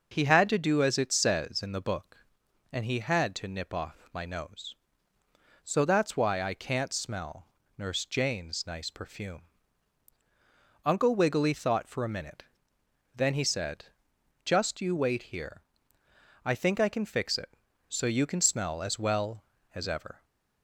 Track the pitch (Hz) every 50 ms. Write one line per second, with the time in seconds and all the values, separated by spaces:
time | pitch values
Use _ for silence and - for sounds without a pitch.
0 | _ _ - 160 147 139 156 165 202 208 220 202 151 151 151 147 139 139 131 -
1 | 135 - - - - 117 95 82 73 - - - - 98 98 95 92 - 95 78
2 | - _ - - _ _ _ _ _ _ _ _ _ _ - 127 117 123 127 120
3 | 110 123 165 170 147 107 92 - - 95 95 98 87 _ - 87 78 80 - _
4 | - - - 90 87 85 90 85 76 - - - - - - _ _ _ _ _
5 | _ _ _ _ _ _ _ _ _ _ _ _ _ - - 156 143 156 185 208
6 | 214 - - - 117 104 98 92 92 95 95 _ - - 131 127 139 - - -
7 | - - 110 95 82 76 - 95 - _ _ _ _ _ _ - 101 95 87 -
8 | - _ - 131 127 139 123 98 85 82 85 - - 87 85 82 80 - _ -
9 | 95 - - - 104 98 87 82 85 _ _ _ _ _ _ _ _ _ _ _
10 | _ _ _ _ _ _ _ _ _ _ _ _ _ _ _ _ _ 147 170 196
11 | - 240 240 202 175 156 151 151 147 151 151 - - 127 117 107 - - - 131
12 | 123 117 107 95 82 - - - - _ _ _ _ _ _ _ _ _ _ _
13 | _ _ _ 123 - 139 139 147 139 - - 98 85 73 73 _ - - _ _
14 | _ _ _ _ _ _ _ _ _ - 165 190 214 - - - 190 180 180 156
15 | 135 127 123 120 - - - 87 76 - - - _ _ _ _ _ _ _ _
16 | _ _ _ _ _ _ - _ _ 123 127 - - 180 196 208 220 208 - -
17 | 208 - - 113 101 - - - - _ _ _ _ _ _ _ _ _ - -
18 | - 120 113 123 143 143 - 180 - - - 117 98 82 80 82 90 104 - -
19 | 107 107 107 104 104 107 113 107 _ _ _ _ _ _ - 95 87 95 80 76
20 | - - - - _ _ _ _ _ _ _ _